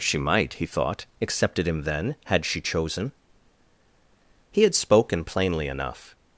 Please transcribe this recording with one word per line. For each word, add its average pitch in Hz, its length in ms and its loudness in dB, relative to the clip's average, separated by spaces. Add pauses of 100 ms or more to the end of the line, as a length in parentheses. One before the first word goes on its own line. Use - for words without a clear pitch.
She - 160 -2
might, 73 360 0
he - 120 -4
thought, - 400 -4 (160)
accepted - 460 -2
him 80 160 -2
then, 78 320 -4 (100)
had 87 200 0
she - 140 -6
chosen. 82 520 -4 (1400)
He 208 140 4
had 190 120 4
spoken 104 480 4
plainly 82 460 0
enough. 67 480 -6 (220)